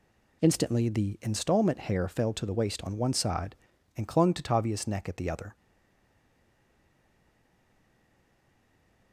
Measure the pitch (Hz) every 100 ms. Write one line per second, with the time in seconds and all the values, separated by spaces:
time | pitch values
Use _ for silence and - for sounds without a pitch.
0 | _ _ _ _ 160 - - 117 117 107
1 | 101 104 113 107 - 196 202 127 - 95
2 | 85 - 110 110 104 101 107 - 95 104
3 | 127 127 107 85 101 - _ _ _ -
4 | 107 - 175 175 - 117 113 104 - 98
5 | - - 90 82 101 - _ _ _ _
6 | _ _ _ _ _ _ _ _ _ _
7 | _ _ _ _ _ _ _ _ _ _
8 | _ _ _ _ _ _ _ _ _ _
9 | _